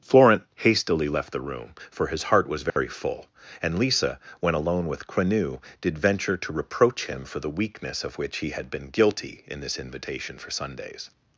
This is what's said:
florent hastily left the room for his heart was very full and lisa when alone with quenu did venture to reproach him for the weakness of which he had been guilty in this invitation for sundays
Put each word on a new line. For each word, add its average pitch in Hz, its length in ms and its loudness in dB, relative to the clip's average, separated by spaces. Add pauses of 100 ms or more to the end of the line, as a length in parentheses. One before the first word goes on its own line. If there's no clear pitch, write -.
florent 120 420 8 (120)
hastily 87 520 2
left 73 240 -2
the 71 80 -6
room 64 340 -10 (160)
for - 180 -4
his 80 160 -6
heart 98 240 4
was 73 160 -6
very 71 260 0
full - 400 -8 (340)
and 85 160 -2
lisa 95 420 0 (200)
when 85 160 0
alone 85 320 0
with 71 200 -6
quenu 92 520 0 (220)
did 80 180 -2
venture 98 380 0
to - 160 -8
reproach - 540 2
him 69 180 -8
for - 140 -10
the 76 100 -6
weakness 76 540 -6
of 73 140 -8
which 71 200 -6
he 76 140 -4
had 67 200 -8
been 69 180 -8
guilty 101 560 2
in 73 160 -10
this 69 160 -6
invitation 65 600 -10
for - 120 -12
sundays - 600 -10 (260)